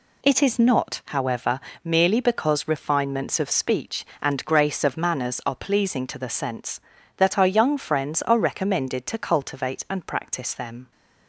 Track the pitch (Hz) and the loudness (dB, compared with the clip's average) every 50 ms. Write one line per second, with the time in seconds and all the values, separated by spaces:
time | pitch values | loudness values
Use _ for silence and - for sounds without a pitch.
0 | _ _ _ _ - 285 269 - 285 254 - - 233 247 233 143 - - - - | _ _ _ _ 2 2 4 4 2 2 4 4 4 6 4 4 2 0 -8 -10
1 | _ - - 139 131 131 123 117 - 120 123 139 - - - - _ 170 165 165 | _ -4 -4 -2 0 0 -2 0 0 -2 -2 -2 -6 -16 -18 -10 _ 0 4 4
2 | 170 180 202 247 240 226 - - - 156 151 147 - - 156 - - - 147 143 | 4 4 4 2 2 0 0 2 0 0 0 2 0 -2 -2 -2 0 0 0 0
3 | 139 139 139 135 135 - - - 147 - - - - - 156 147 - - - - | 2 0 -4 -4 -4 -4 -2 -2 -2 0 -2 -2 0 0 0 0 -2 -6 -10 -10
4 | - - - - - 143 143 135 - - 160 151 147 151 - - - 139 - 160 | -10 -12 -12 -4 -2 -2 -2 -2 -2 2 4 4 4 2 0 0 0 0 0 0
5 | 160 - - 135 123 123 123 - - - 131 _ - - 196 208 202 185 - 131 | -2 -2 0 -2 -2 -4 -4 -4 -4 -4 -4 _ -4 -2 0 0 0 0 -2 -4
6 | 131 123 - 127 127 117 - - 151 127 113 - - - - - _ _ _ _ | -6 -6 -6 -8 -6 -6 -4 -4 -4 -6 -6 -8 -10 -12 -14 -14 _ _ _ _
7 | _ _ _ _ 185 185 - 208 190 185 185 214 233 277 294 269 - - 156 135 | _ _ _ _ 2 2 4 2 2 4 4 4 4 4 2 -2 -2 -2 0 0
8 | 135 143 160 - - - 233 233 185 147 - - 190 202 202 151 131 127 135 127 | 0 -2 -4 -4 2 2 2 4 4 0 0 0 0 0 0 0 0 -2 -4 -6
9 | - - - 226 - - 180 147 135 - - 131 135 127 135 - - _ 190 185 | -4 -6 -8 -6 0 0 0 0 0 -4 -6 -4 -4 -4 -4 -6 -6 _ -6 -6
10 | - - - - - - - - 123 - - - 127 117 117 120 127 _ _ _ | -6 -4 -6 -6 -4 -6 -8 -6 -6 -8 -6 -6 -8 -8 -8 -12 -14 _ _ _
11 | _ _ _ _ _ | _ _ _ _ _